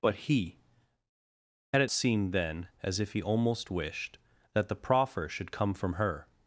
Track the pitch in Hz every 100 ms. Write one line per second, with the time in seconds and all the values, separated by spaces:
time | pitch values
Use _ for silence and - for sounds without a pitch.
0 | 113 101 - 139 85 - _ _ _ _
1 | _ _ _ _ _ _ _ 139 131 -
2 | 127 110 95 95 82 80 87 _ - 95
3 | 104 107 95 113 117 113 - 87 76 -
4 | - - _ _ _ 107 104 101 - 131
5 | 135 - 76 - 87 - 101 95 92 87
6 | 104 73 - _